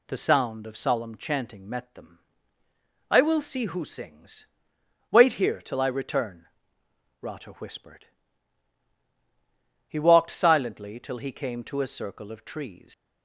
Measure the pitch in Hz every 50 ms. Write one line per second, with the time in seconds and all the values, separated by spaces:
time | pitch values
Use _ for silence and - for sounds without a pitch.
0 | _ - 135 123 - - 151 139 127 117 110 110 107 110 107 - - 139 123 117
1 | 117 113 110 - - - 151 139 123 107 - 98 98 101 120 123 120 _ _ 95
2 | 80 82 85 _ _ _ _ _ _ _ _ _ _ _ _ _ _ _ _ _
3 | _ _ - 233 294 320 320 311 - - - 262 240 175 135 180 151 - - -
4 | 110 80 - - - - - - - _ _ _ _ _ _ _ _ _ _ _
5 | _ _ - 226 254 262 - - 196 147 110 92 - - 139 131 131 135 123 135
6 | 131 - - 139 120 101 90 85 82 _ _ _ _ _ _ _ _ _ _ _
7 | _ _ _ _ - 113 98 - - 107 95 - 110 101 - - _ 80 78 -
8 | - _ _ _ _ _ _ _ _ _ _ _ _ _ _ _ _ _ _ _
9 | _ _ _ _ _ _ _ _ _ _ _ _ _ _ _ _ _ _ - 151
10 | 151 170 170 170 165 - - - - 170 160 151 127 117 - - 104 104 107 123
11 | - - 131 117 123 139 131 - 143 127 120 120 117 - - 139 135 123 - -
12 | 113 101 - - 107 101 110 - _ - - 156 147 110 90 - - - - _
13 | _ _ _ _